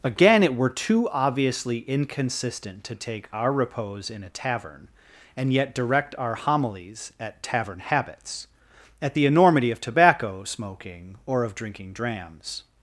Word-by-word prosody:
Again, 190 - +7
it 170 -9 +4
were 130 +1 +1
too 225 - +1
obviously 130 -2 -1
inconsistent 130 -7 -4
to 115 - -9
take 110 -3 -10
our 120 +5 -1
repose 110 -7 -4
in 110 -3 -13
a 95 - -16
tavern - - -7 0.5
and 130 0 -1
yet 135 0 0
direct 135 +3 0
our 120 -3 -4
homilies 110 -8 -3
at - - -11
tavern - - -4
habits, - - -4 0.5
at 140 -1 -4
the 150 -1 +3
enormity 150 -4 +6
of 115 - -7
tobacco 120 - +4
smoking 95 -3 -11
or 130 -2 -1
of 110 -4 -6
drinking 100 -3 -11
drams. 95 -9 -8
125 Hz, 145 wpm, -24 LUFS, 105-140 Hz, 0.5 s, Again